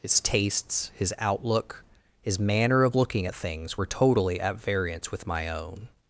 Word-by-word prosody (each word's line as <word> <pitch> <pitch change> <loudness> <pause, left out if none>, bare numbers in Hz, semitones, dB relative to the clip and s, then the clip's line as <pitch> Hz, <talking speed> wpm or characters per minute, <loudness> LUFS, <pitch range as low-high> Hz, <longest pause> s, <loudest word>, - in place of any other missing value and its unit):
His - - +5
tastes, 100 -1 +1
his - - -1
outlook, 110 +2 -2 0.4
his 95 - -2
manner 115 +5 +4
of 130 -1 +3
looking 120 -7 +1
at 90 - -5
things 80 +3 -7
were 95 - -1
totally 95 -6 +3
at 95 +2 -2
variance 95 -6 -3
with - - -9
my 80 -1 -3
own... 90 +7 -9
100 Hz, 165 wpm, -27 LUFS, 90-115 Hz, 0.4 s, His